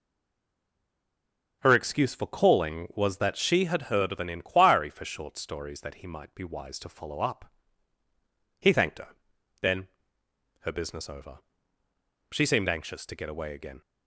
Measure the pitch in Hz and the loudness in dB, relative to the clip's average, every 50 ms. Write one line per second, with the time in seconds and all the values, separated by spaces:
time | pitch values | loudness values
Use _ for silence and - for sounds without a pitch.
0 | _ _ _ _ _ _ _ _ _ _ _ _ _ _ _ _ _ _ _ _ | _ _ _ _ _ _ _ _ _ _ _ _ _ _ _ _ _ _ _ _
1 | _ _ _ _ _ _ _ _ _ _ _ _ - 135 123 117 - - - - | _ _ _ _ _ _ _ _ _ _ _ _ 6 6 6 6 4 0 0 0
2 | 143 123 - - 107 - - - - 190 147 98 82 78 78 82 87 - - - | 0 0 0 -6 -8 -8 -2 4 6 6 6 6 4 0 -2 -6 -8 -8 -2 0
3 | 101 101 95 - 104 98 - - - - 170 180 185 160 170 170 131 - 117 101 | 0 0 2 0 -2 -2 -2 -2 -2 2 2 2 2 0 -2 -6 -4 -2 0 0
4 | 98 87 - - 87 87 85 87 - - - 170 185 180 135 87 76 76 - - | 0 0 -2 -6 -6 -6 -6 -10 -12 2 6 8 8 8 8 4 2 -4 -10 -12
5 | 92 - - - 78 73 _ - - - 80 73 73 73 71 - - 73 - - | -12 -10 -8 -10 -10 -10 _ -12 -10 -10 -8 -8 -8 -10 -10 -10 -12 -12 -12 -12
6 | - 90 85 76 71 - _ - 92 85 80 73 69 67 65 - - - - - | -12 -12 -12 -12 -14 -16 _ -12 -12 -10 -10 -10 -10 -12 -12 -12 -14 -14 -14 -12
7 | - 78 71 76 101 127 - _ - - _ _ _ _ _ _ _ _ _ _ | -12 -10 -4 -2 -2 -2 -4 _ -18 -20 _ _ _ _ _ _ _ _ _ _
8 | _ _ _ _ _ _ _ _ _ _ _ _ - 196 190 - 92 76 - - | _ _ _ _ _ _ _ _ _ _ _ _ 4 4 4 4 2 0 -2 -12
9 | - - - _ _ _ _ _ _ _ _ _ - 95 92 95 92 _ _ _ | -18 -18 -18 _ _ _ _ _ _ _ _ _ 0 0 0 -2 -6 _ _ _
10 | _ _ _ _ _ _ _ _ _ _ _ _ - 87 76 85 82 - - 82 | _ _ _ _ _ _ _ _ _ _ _ _ -6 -6 -4 -4 -6 -6 -8 -10
11 | - - 73 69 67 69 65 67 _ _ _ _ _ _ _ _ _ _ _ _ | -12 -12 -14 -14 -16 -18 -20 -20 _ _ _ _ _ _ _ _ _ _ _ _
12 | _ _ _ _ _ _ - - 151 139 143 113 95 90 85 82 - - - - | _ _ _ _ _ _ -2 -2 0 2 2 2 2 0 -2 -2 -6 -10 -12 -12
13 | - - 92 - 85 76 78 80 78 76 73 73 73 76 67 65 _ _ _ _ | -12 -14 -10 -8 -8 -8 -6 -6 -6 -8 -8 -10 -12 -14 -14 -16 _ _ _ _
14 | _ | _